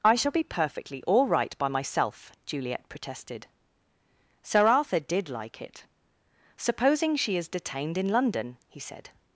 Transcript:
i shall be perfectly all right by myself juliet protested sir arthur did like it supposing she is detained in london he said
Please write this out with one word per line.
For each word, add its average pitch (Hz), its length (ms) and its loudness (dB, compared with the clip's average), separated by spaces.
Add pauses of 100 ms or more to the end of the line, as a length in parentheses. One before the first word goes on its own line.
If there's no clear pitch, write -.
i 220 120 6
shall 277 160 0
be 330 120 0
perfectly - 600 -4
all 240 240 6
right 147 300 0
by 139 100 0
myself 135 640 -2 (140)
juliet 127 440 -6
protested - 580 -12 (920)
sir 208 260 4
arthur 247 320 4
did 165 300 -2
like 113 320 -10
it - 240 -16 (720)
supposing 294 580 2
she 214 220 0
is 170 100 -4
detained 160 500 -6
in 190 120 0
london 135 480 0 (100)
he - 120 -18
said - 320 -14 (240)